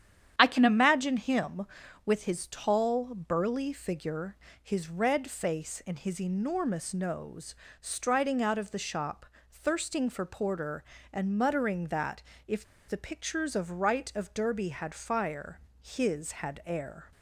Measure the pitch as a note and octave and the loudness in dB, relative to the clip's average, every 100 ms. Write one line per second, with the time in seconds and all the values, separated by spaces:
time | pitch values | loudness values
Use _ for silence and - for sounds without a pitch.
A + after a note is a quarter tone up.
0 | _ - - - B3+ B3+ A#3+ A3 C4 D4+ | _ -20 -6 4 6 8 8 8 6 6
1 | C#4 B3 A#3 B3+ E3 - G3 - - - | 2 0 2 0 0 -6 -10 -12 -20 -6
2 | - G#3 - F3 - - - G#3 A#3 A#3+ | 2 2 2 -4 -6 -4 2 4 4 2
3 | B3 A3 D#3+ E3 G3+ B3+ C4+ F3+ - E3 | -2 -8 0 2 2 0 -2 -4 -4 -4
4 | D#3+ D#3 F#3 - - - - G3 E3 E3+ | -2 -4 -6 -10 -20 -20 -2 -2 -2 0
5 | A#3+ C#4+ C4 - F#3+ D#3+ D#3 - - E3+ | 2 2 -2 -4 -2 -2 -6 -10 -8 -6
6 | F#3+ F3+ F3+ F#3 B3 F#4 D#4 E3+ - F#3 | -4 -2 -2 0 0 0 0 -2 -4 -2
7 | F3+ D3+ D3+ - - - - - - - | -2 -2 -8 -12 -16 -16 -20 -16 -10 -4
8 | B3 B3+ C#4 C4 G#3+ G#3+ G3+ G3 - E3 | 2 2 2 2 2 0 -2 -6 -4 -2
9 | D3 - - - - - D4 E4 - D#4+ | -4 -6 -16 -20 -20 -2 0 0 -2 0
10 | B3+ - F3+ - G3 F3+ D3+ D3+ - - | -2 -2 -6 -2 -2 -2 -4 -6 -12 -20
11 | - G3 F#3+ G3+ B3+ C#4+ A#3 F3+ E3 D#3 | -10 -4 0 2 2 4 0 0 -2 -2
12 | D3+ - - - - G#3 - - - - | -2 -6 -18 -20 -6 -6 -6 -20 -8 -6
13 | - D#4+ - D#4+ D#4 G#3+ E3+ F3 G3 B3+ | -6 -8 -4 -2 0 -2 -2 0 2 2
14 | C4+ G#3 G3 - A3 A3 F#3 C#3 D#3+ - | -2 -6 -4 -2 -2 0 -2 -4 -8 -8
15 | - A3+ F#3 D3 - - - - - - | -2 -2 0 -4 -12 -16 -20 -20 -10 0
16 | A#3+ D3 D#3+ - D3 C#3+ - E3+ C#3 - | 2 2 -6 -6 -6 -6 -4 -4 -4 -12
17 | - - | -18 -20